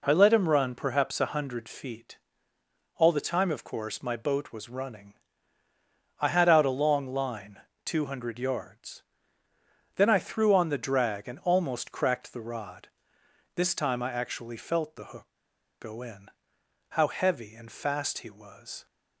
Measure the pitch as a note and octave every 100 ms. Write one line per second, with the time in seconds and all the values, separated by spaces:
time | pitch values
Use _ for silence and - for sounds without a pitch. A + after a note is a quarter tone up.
0 | - E3 G3+ G#3+ F3 D3 B2+ B2 C#3 C3+
1 | C3+ - C3 D3 C#3 A#2+ A2+ - C3+ A2
2 | - - _ _ _ _ _ _ _ -
3 | E3 D3+ - F3 F#3+ C#3 - A#2 G#2+ -
4 | B2+ A#2 C#3+ C#3 D3 A2+ A#2 B2+ C3+ A2
5 | G2+ _ _ _ _ _ _ _ _ _
6 | _ _ C#3+ E3 F3 D#3+ C#3 C3 D3+ C#3+
7 | C3+ C3 C3 G#2+ G2 G2+ _ _ - D#3+
8 | C#3 C3 A#2+ A2+ C3 A#2+ - - - -
9 | _ _ _ _ _ _ _ _ _ -
10 | G#3 G3+ - - G#3+ F#3+ E3+ C#3 B2+ C3+
11 | A#2 G2+ A2+ C#3+ F3 F3+ D#3+ B2 - -
12 | C#3 B2+ - B2 A2+ A#2 G2 F2+ - _
13 | _ _ _ _ _ - F3+ - C#3+ B2
14 | B2 B2 B2 - A#2 A#2 - E3 D3+ -
15 | G#2 A#2 _ _ _ _ _ _ A2+ A2
16 | B2 G2+ G2+ _ _ _ _ _ _ -
17 | D3+ - F#3 D3 G#2+ A2+ A2+ - D3 C#3+
18 | C#3+ - G#2+ G2+ G#2 - - - - _
19 | _ _